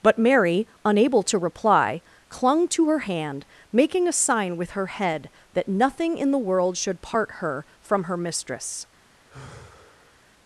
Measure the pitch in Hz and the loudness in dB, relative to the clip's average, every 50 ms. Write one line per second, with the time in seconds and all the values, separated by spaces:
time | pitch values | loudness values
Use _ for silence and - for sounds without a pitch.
0 | - 220 214 - 220 240 269 254 196 170 170 185 226 _ _ _ _ 208 208 202 | 6 4 4 6 4 4 6 6 4 4 2 0 -2 _ _ _ _ 2 4 4
1 | 233 277 262 214 185 - - 190 170 165 - - - 220 196 160 131 104 127 170 | 4 4 4 2 2 2 -2 -2 -2 -4 -6 0 2 4 4 4 4 2 -2 -6
2 | _ - - _ _ _ - - 254 254 285 320 359 339 - - 330 302 311 294 | _ -18 -20 _ _ _ -8 0 0 2 2 2 0 0 2 0 2 2 2 -2
3 | - 196 180 160 156 151 139 139 - _ - - - _ - 226 294 320 - 370 | -2 -4 -4 -4 -4 -6 -8 -10 -12 _ -20 -20 -14 _ 2 2 2 2 2 0
4 | 359 349 294 - - - 247 226 202 180 175 165 175 - - 202 190 180 - - | 0 0 0 0 0 0 0 0 0 -4 -4 -6 -8 -6 -4 -6 -6 -6 -4 -4
5 | 202 175 160 151 139 - _ _ _ _ _ - - - 190 196 247 269 - - | -2 -2 -2 -4 -8 -14 _ _ _ _ _ -4 -2 -2 0 2 2 0 0 -2
6 | 330 330 339 - 285 277 277 277 233 190 185 185 180 185 185 - - 202 185 - | -2 -2 -2 -2 0 0 0 0 0 0 0 2 2 0 -2 -4 -4 -6 -6 -6
7 | - - - 226 208 - - - 185 156 135 139 156 _ - _ _ - 208 196 | -8 -4 -2 -2 -2 -2 -6 -6 -6 -4 -4 -6 -10 _ -20 _ _ -2 -2 -2
8 | 175 170 185 175 175 170 160 - - - 127 113 - - - - - _ _ _ | 0 -4 -6 -6 -4 -6 -6 -8 -8 -8 -10 -10 -10 -12 -12 -12 -14 _ _ _
9 | _ _ _ _ _ _ - 135 131 - - - - - - - - - _ _ | _ _ _ _ _ _ -20 -20 -18 -18 -18 -20 -20 -20 -20 -20 -20 -20 _ _
10 | _ _ _ _ _ _ _ _ _ | _ _ _ _ _ _ _ _ _